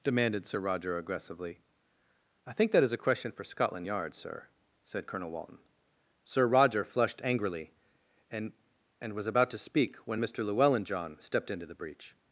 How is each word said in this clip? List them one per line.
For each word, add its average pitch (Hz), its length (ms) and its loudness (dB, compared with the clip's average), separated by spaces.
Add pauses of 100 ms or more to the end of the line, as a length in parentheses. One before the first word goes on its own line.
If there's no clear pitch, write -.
demanded 120 440 0
Sir 107 120 -4
Roger 90 380 -2
aggressively. 85 640 -8 (840)
"I 123 80 -14
think 220 180 2
that 175 120 6
is 117 100 2
a 117 40 -2
question 123 340 0
for - 120 -14
Scotland 92 440 -2
Yard, 90 300 -4
sir," 80 320 -12 (380)
said 95 220 -8
Colonel 90 240 -8
Walton. 82 280 -10 (640)
Sir 131 240 4
Roger 117 380 6
flushed - 380 0
angrily, 101 500 -2 (580)
and 110 220 -6 (480)
and 110 120 -8
was 101 140 -4
about 123 220 4
to 113 80 -8
speak - 400 0
when 110 240 -4
Mister 117 240 -2
Llewellyn 113 400 4
John 85 360 -6
stepped - 300 -4
into 85 160 -6
the 82 100 -14
breach. - 380 -14 (180)